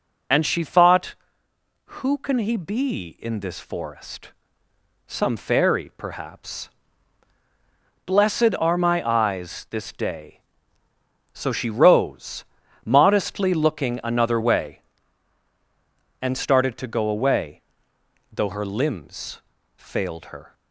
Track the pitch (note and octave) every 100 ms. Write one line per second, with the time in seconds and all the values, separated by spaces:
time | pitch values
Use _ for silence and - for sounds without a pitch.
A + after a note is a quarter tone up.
0 | _ _ _ C#3+ D3+ F3 D#3 F#3 F3 F3+
1 | - - _ _ _ _ _ _ _ -
2 | C4 C#4+ - B3+ G#3 A3+ D#3+ A3 C#4 C#3
3 | F2 - A#2 A2 F#2 - - F2+ D#2 D2
4 | - - - _ _ _ _ _ _ _
5 | _ - C#3+ A#2 - B2+ F3+ A#2 D#2 -
6 | F#2+ F2 D#2 F#2 - - - _ _ _
7 | _ _ _ _ _ _ _ _ _ _
8 | - F#3+ G#3 - A#3 - E3 F3 F3 F3
9 | A#2 A2+ G#2+ F#2+ F2 - - A2+ - -
10 | G#2 E2 D#2 _ _ _ _ _ _ _
11 | _ _ _ - C#3 A#2+ A#2 A2 E3+ D3+
12 | E2 C2+ - - - _ _ _ - C3+
13 | E3+ G3+ - - G3 E3 D3+ - C3 A#2+
14 | A#2 A#2+ A#2 A#2 A2+ G2+ D2+ - _ _
15 | _ _ _ _ _ _ _ _ _ _
16 | _ _ C3 B2+ - C3+ C3 - B2 A2+
17 | G#2+ G#2+ C3+ A#2 D#2 D#2 _ _ _ _
18 | _ _ _ - G#2 G2+ G2+ G#2 D3 F#2
19 | C#2+ - - - _ _ _ _ - A#2
20 | F#2 E2 - C#2+ C#2+ _ _